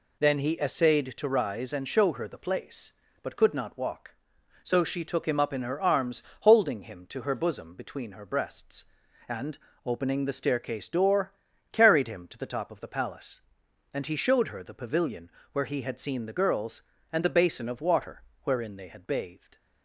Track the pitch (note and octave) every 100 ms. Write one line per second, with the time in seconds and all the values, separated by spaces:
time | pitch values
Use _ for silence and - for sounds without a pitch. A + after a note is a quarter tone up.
0 | _ _ D3 D3 C#3+ D#3+ C#3 - D#3+ D3+
1 | C3 - C#3 C3 G#2 G#2 B2 C#3 C3+ A3
2 | G3 B2 G#2+ - - F#3+ - - - _
3 | _ _ - - A3 D3 A2 - B2+ -
4 | - _ _ _ _ _ - F3+ E3 F3+
5 | D#3+ E3+ D#3+ D3 C#3+ C3+ B2 C#3+ F#3+ D3
6 | B2 B2 - - G#3+ A3+ D3 A2+ F#2+ F#2
7 | F2+ C3+ A#2+ B2 E3+ A2+ E2 F#2 A#2+ C#3+
8 | A2+ G2+ G2+ C#3 G#2 - - - - _
9 | _ _ - A2+ C#3+ D3+ _ _ B2+ A#2+
10 | C3 C#3 C#3 C3+ C#3+ A#2+ - A2 - E3+
11 | G3 G3+ F#3 _ _ _ _ - A3+ E3
12 | A#2 G2 F2+ - C3 A#2+ G#2 G2+ A2 C#3
13 | A#2 - - - _ _ _ _ _ C#3
14 | C#3 D3+ - C4 E3+ G2+ F#2 - A#2 D#3
15 | D#3+ F#2 E2+ - - C#3 C#3 C#3+ B2+ A#2+
16 | D3 B2+ A2 G#2+ F#3+ A#2+ A2 - _ _
17 | _ D#3+ E3+ E3+ F3 - A#2+ A#2+ E3 D#3+
18 | - - - _ - B2+ A2 G2 F#2 G2+
19 | F2+ C3+ F#2 F2 - - _ _